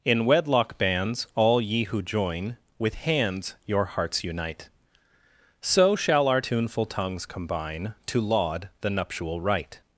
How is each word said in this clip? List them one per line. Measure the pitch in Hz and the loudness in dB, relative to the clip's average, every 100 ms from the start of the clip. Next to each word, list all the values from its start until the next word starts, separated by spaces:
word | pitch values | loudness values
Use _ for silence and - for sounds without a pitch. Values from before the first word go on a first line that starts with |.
In | 127 117 | 4 2
wedlock | 113 156 151 127 113 - | 6 4 4 2 2 0
bands | 95 92 98 117 - | 0 2 -2 -4 -6
all | - 110 120 | 2 4 4
ye | 104 113 | 2 -2
who | 113 110 | -2 -4
join, | 92 107 92 85 101 120 _ _ | -2 -2 -2 -4 -6 -10 _ _
With | 110 | -4
hands | - 160 156 107 92 - - - | -2 -2 0 0 -4 -8 -12 -2
your | 101 | 0
hearts | 98 - 85 - | 0 -2 -4 -4
unite; | 90 82 82 80 - _ _ _ _ _ _ _ _ _ | -4 -6 -8 -10 -18 _ _ _ _ _ _ _ _ _
So | - - 185 | 0 4 6
shall | 202 - 147 139 | 4 2 4 4
our | 131 | 2
tuneful | - 120 113 - | 0 -2 0 -2
tongues | 110 - 95 92 | -2 -2 -2 -4
combine | - 95 82 85 78 80 101 - | -8 -8 -4 -4 -4 -6 -8 -8
To | - 123 | -4 -2
laud | 107 110 85 82 92 _ | 2 0 0 -4 -8 _
the | 104 | -2
nuptial | 98 92 - 82 85 | -2 -4 -6 -6 -2
rite. | 95 95 71 - _ | 0 0 -2 -16 _